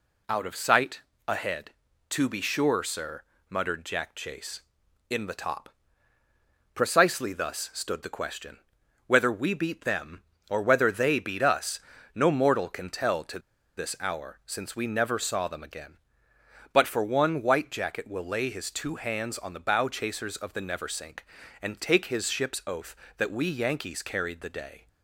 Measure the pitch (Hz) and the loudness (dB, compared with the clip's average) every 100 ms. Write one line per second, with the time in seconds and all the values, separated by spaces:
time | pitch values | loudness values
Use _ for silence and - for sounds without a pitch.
0 | _ _ - 107 95 - - 120 135 - | _ _ -2 -2 -2 -4 6 6 6 -8
1 | _ _ - 104 104 80 - _ _ _ | _ _ -4 -2 -2 -4 -8 _ _ _
2 | _ - 131 104 - - 147 107 - - | _ 0 0 0 -2 2 4 4 0 -6
3 | 78 78 _ _ _ 95 90 82 80 87 | -6 -10 _ _ _ -2 0 -2 -2 -4
4 | 78 - - 67 - - _ _ _ _ | -4 -10 -10 -10 -12 -12 _ _ _ _
5 | _ 120 101 87 87 - - _ _ _ | _ -4 -4 -6 -6 -6 -10 _ _ _
6 | _ _ _ _ _ _ _ - 120 165 | _ _ _ _ _ _ _ -2 4 6
7 | 180 - 120 87 80 - - - - 82 | 6 4 -4 -2 -4 -4 -8 -8 -6 -6
8 | 82 - 76 - 71 - _ _ _ _ | -6 -6 -6 -8 -14 -18 _ _ _ _
9 | - 127 123 104 135 151 165 - - 95 | 4 4 6 2 0 0 -4 -2 -2 -2
10 | 73 87 _ _ _ 104 104 131 120 101 | -4 -16 _ _ _ 0 6 6 6 4
11 | 131 139 101 95 135 80 - - - - | 2 2 -2 2 4 4 -2 -8 -14 -20
12 | - 104 156 143 139 120 90 - 92 - | -14 2 4 6 6 4 0 -6 -10 0
13 | 123 87 - 90 _ _ _ - - - | 2 2 -2 -12 _ _ _ -8 -6 -4
14 | 95 82 65 - - - 95 - 117 110 | -4 -6 -8 -16 -10 -10 -8 -4 0 2
15 | 120 113 - 104 87 78 73 80 71 - | 2 0 -2 -2 -2 -6 -12 -14 -16 -20
16 | _ _ _ _ _ - - 139 127 120 | _ _ _ _ _ -20 2 4 4 0
17 | 107 131 156 160 113 139 - - 90 - | 2 4 2 2 4 4 2 -4 -4 -6
18 | 104 95 87 104 131 101 - - 143 160 | -8 -8 -2 -2 -2 -4 -8 -6 -6 -6
19 | 120 110 117 113 95 85 98 107 131 - | -4 -4 -4 -6 -8 -6 0 2 2 -2
20 | 110 - 107 - 104 104 92 90 - - | -6 -4 -8 -8 -8 -8 -6 -6 -6 -8
21 | 78 - - - - - 101 104 - 180 | -10 -16 -20 -20 -20 -10 -8 -8 4 4
22 | - 120 - - 135 - - 85 - - | 4 -2 -2 -2 -2 -4 -6 -8 -8 -18
23 | - - 107 110 175 131 117 147 92 78 | -20 -4 -2 0 -2 0 -2 -2 -6 -8
24 | - 98 87 85 87 - 69 - _ _ | -6 -4 -4 -6 -10 -10 -12 -16 _ _